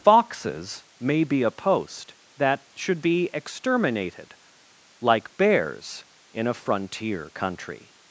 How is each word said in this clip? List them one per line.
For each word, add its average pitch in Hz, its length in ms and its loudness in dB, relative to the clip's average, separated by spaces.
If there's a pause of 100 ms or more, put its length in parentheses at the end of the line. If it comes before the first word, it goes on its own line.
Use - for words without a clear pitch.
Foxes 107 800 2 (160)
may 143 240 0
be 139 200 0
a 110 80 2
post - 640 -2 (200)
that 135 380 0
should 175 280 -4
be 170 320 0
exterminated, 131 1000 -4 (640)
like 117 380 2
bears 104 680 0 (280)
in 113 140 -2
a 120 80 0
frontier 98 760 -4
country. - 640 -8 (160)